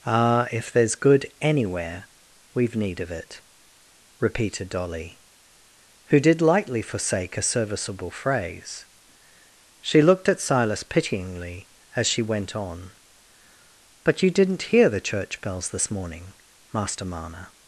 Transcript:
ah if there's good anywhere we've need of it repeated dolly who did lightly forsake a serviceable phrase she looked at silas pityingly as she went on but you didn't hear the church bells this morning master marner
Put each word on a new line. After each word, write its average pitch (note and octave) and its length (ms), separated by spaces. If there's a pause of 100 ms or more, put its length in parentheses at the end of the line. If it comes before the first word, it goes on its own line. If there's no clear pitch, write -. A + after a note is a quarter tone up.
ah A#2 460
if A2+ 200
there's A#2 240
good C#3 360 (100)
anywhere F#2 640 (460)
we've A#2+ 220
need G2 240
of F2 120
it - 300 (760)
repeated G2+ 500
dolly E2+ 500 (880)
who D3 140
did D#3+ 220
lightly C3 400
forsake G2+ 560
a G#2+ 40
serviceable G2+ 680
phrase F#2 760 (960)
she - 200
looked F#3 280
at F#3+ 100
silas A#2 440
pityingly F2+ 840 (260)
as A#2 120
she - 140
went G#2+ 340
on F#2 360 (1120)
but D#3+ 200
you F#3+ 80
didn't F#3+ 400
hear A3 180
the G2+ 120
church - 400
bells F#2 280
this - 220
morning F#2 420 (400)
master G#2 320
marner E2+ 440 (180)